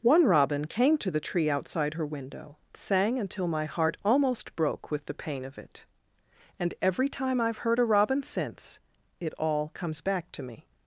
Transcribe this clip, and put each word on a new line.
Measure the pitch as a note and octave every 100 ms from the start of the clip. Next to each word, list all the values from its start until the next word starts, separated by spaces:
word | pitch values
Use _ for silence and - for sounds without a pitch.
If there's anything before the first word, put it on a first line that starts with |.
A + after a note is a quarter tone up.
One | A3+ E4
robin | C4+ E3 C#3 D3
came | D#3 - C4 D#4
to | G3
the | D3+
tree | - F3+ D3+
outside | C#3+ - E3+ D3
her | D3+
window | D3 D3 C3+ C3+ C3 D3+ _ -
sang | - F#3+ G#3 B3+
until | G3+ - F3
my | D#3 D3+
heart | - D#3+ -
almost | G3+ C#4 C4+ B3 - -
broke | D3+ - -
with | D3 -
the |
pain | D3+ - C#3
of | C3 C3
it. | - - - _ _ _ _ _ - _
And | F3 -
every | F#3+ F#3 C#4
time | - C4 B3+
I've | A3+ A3
heard | A#3 A#3
a |
robin | A#3 G#3 G#3+ C4+
since, | - - C3+ - - - _ _ _ _
it | E3
all | - D#3+ D3+ D3+
comes | - E3+ D#3
back | - F#3+ -
to | -
me." | B2+ A2+ _ _